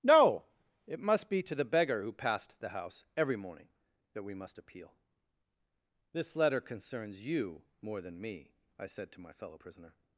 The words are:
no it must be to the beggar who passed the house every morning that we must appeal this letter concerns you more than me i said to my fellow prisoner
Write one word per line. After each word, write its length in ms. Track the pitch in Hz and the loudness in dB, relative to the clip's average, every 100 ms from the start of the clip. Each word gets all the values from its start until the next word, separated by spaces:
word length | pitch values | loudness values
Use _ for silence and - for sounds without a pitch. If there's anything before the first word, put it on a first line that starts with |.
no 420 | 254 311 220 98 - _ _ _ - | 10 10 10 4 -8 _ _ _ -10
it 120 | 160 | -4
must 300 | 202 214 - | 2 2 2
be 140 | 196 | -2
to 120 | 180 | -2
the 100 | 143 | -4
beggar 380 | 123 160 160 113 | 2 4 4 0
who 80 | 104 | -2
passed 480 | 104 127 107 - - | -4 -2 -2 -4 -12
the 100 | 110 | -8
house 360 | 101 87 - _ | -8 -10 -14 _
every 200 | - 147 | -2 0
morning 340 | 113 92 78 76 _ _ _ _ | 0 -6 -14 -20 _ _ _ _
that 100 | - | -10
we 100 | 98 | -8
must 240 | 95 95 - | -10 -12 -14
appeal 380 | - 90 80 _ _ _ _ _ _ _ _ _ _ _ _ | -18 -18 -18 _ _ _ _ _ _ _ _ _ _ _ _
this 240 | 165 156 | -8 -6
letter 240 | 160 156 135 | 2 2 2
concerns 680 | - 113 - 123 107 95 | -4 -12 -8 -8 -8 -10
you 380 | 117 160 98 78 _ _ | -4 -2 -2 -6 _ _
more 200 | 107 104 | -8 -8
than 180 | 87 87 | -8 -10
me 360 | 110 87 67 _ _ - | -10 -10 -14 _ _ -14
i 80 | 95 | -12
said 240 | - 92 | -10 -12
to 100 | - | -12
my 100 | 87 | -18
fellow 260 | - 92 | -14 -14
prisoner 400 | 80 90 82 82 _ _ | -14 -18 -18 -20 _ _